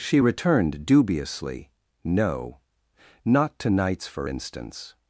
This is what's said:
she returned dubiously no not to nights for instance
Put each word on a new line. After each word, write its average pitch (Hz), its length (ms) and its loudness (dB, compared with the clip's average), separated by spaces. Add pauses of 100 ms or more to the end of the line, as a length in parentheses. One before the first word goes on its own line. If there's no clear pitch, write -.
she - 180 2
returned 107 680 0
dubiously 78 840 0 (340)
no 80 560 -2 (640)
not 143 340 2
to - 100 -4
nights 95 380 0
for 69 220 -8
instance - 680 -12 (160)